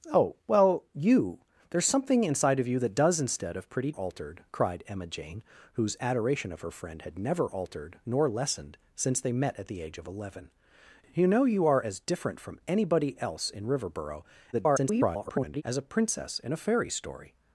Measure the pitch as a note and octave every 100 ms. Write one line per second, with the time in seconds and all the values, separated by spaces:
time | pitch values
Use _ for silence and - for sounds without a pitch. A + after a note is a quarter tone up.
0 | E4+ D4 - - - G#3 G3 F3+ _ -
1 | F3+ B3+ G2 - _ _ _ F3 - C#4
2 | C4+ B3 G3 C#3+ C#3+ C3+ A#2+ B2+ A#2+ G#2+
3 | D#3+ E3 B2+ - F2+ F2 - - C3+ D3+
4 | F#2 - D2+ F2+ _ - G#2 F2 - G2
5 | F2 - D2 G2 - - - - G#2+ -
6 | B2 B2 A2+ C#3+ G2 D#2+ E2+ - F2 D#2+
7 | D#2 E2+ A2 F3 B2+ F#2+ F2+ - E2 -
8 | - B2+ D3+ C3 C3+ - D2 - _ -
9 | C3+ B2+ B2+ A#2+ C#3 G2+ F#2+ F#2+ D#2+ E2+
10 | D#2 G2+ G2+ G2 F2 _ _ _ - -
11 | _ - F3+ G#3+ C4+ G3+ D#3+ C3+ A2 F#2
12 | - F3 A2+ F#2 - - - G3 F#3+ E3
13 | C#3+ - A2 D#2+ - - G#2+ C#3 G2 -
14 | D2+ D2+ - - - A#2 D3 C#3 C#3 A3
15 | A2 F2+ - - B2+ C#3 B2 C3 C3+ -
16 | A3+ - C3+ - A#2+ D#3 - A#3 - -
17 | D#2+ C2 C2 _ _